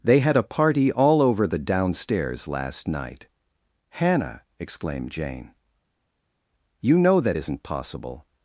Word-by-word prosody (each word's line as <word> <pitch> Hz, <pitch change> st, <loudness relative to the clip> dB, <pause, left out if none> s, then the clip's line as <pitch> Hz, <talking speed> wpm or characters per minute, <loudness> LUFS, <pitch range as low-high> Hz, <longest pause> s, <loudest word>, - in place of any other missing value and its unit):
They 125 Hz, +4 st, +6 dB
had 150 Hz, +1 st, +2 dB
a 130 Hz, -, +5 dB
party 145 Hz, -1 st, +2 dB
all 145 Hz, +3 st, +5 dB
over 115 Hz, -5 st, +3 dB
the 85 Hz, -, -3 dB
downstairs 90 Hz, -7 st, -3 dB
last 65 Hz, -2 st, -7 dB
night." 65 Hz, -5 st, -7 dB, 0.6 s
"Hannah!" 175 Hz, +1 st, -1 dB
exclaimed 65 Hz, -3 st, -8 dB
Jane. 65 Hz, -6 st, -9 dB, 1.3 s
"You 160 Hz, -, +4 dB
know 180 Hz, +1 st, +5 dB
that 85 Hz, -, -1 dB
isn't 80 Hz, -, -6 dB
possible. 60 Hz, 0 st, -9 dB
100 Hz, 130 wpm, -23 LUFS, -, 1.3 s, They